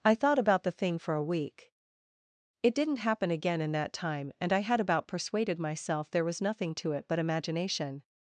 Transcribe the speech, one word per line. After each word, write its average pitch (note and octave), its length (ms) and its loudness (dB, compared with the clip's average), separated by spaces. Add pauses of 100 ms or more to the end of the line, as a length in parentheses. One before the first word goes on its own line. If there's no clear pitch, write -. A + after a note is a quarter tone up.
I A3 120 6
thought C#4 240 4
about G3 240 4
the F3+ 80 0
thing F3 260 -2
for E3 160 -4
a D3+ 100 0
week. D#3 500 -4 (880)
It A#3+ 100 6
didn't D4 240 0
happen A3 320 0
again E3+ 320 0
in D#3 120 0
that D3+ 200 -2
time D3 480 -6
and F3+ 100 0
I F#3+ 80 4
had A3 200 0
about F#3 280 0
persuaded F#3+ 520 -2
myself D#3 500 -4
there E3+ 160 0
was E3+ 160 -4
nothing G3 340 -2
to - 160 -2
it C#3+ 160 -4
but E3 120 0
imagination. D#3+ 840 -2 (220)